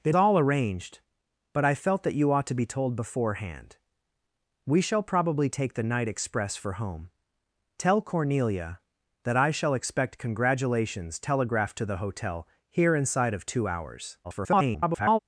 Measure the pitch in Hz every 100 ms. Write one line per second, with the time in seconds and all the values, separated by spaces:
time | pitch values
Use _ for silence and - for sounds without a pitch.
0 | 156 175 202 196 151 143 113 90 - -
1 | _ _ _ _ _ 147 143 143 190 190
2 | 165 143 143 143 135 123 117 135 131 117
3 | 110 127 113 101 101 71 57 - _ _
4 | _ _ _ _ _ _ - 160 180 214
5 | 202 185 170 147 139 - 135 - 113 120
6 | 113 101 - 120 101 - 101 92 107 80
7 | 85 _ _ _ _ _ _ - 180 214
8 | - 170 147 139 117 95 82 87 _ _
9 | _ _ 120 120 147 151 156 131 - -
10 | 131 - 120 110 123 135 131 120 110 101
11 | 82 - - 139 120 113 104 - 107 95
12 | 101 - 104 85 - _ _ - 170 156
13 | 135 139 120 101 - 127 104 87 76 58
14 | - - 87 92 95 196 139 98 165 165
15 | 208 220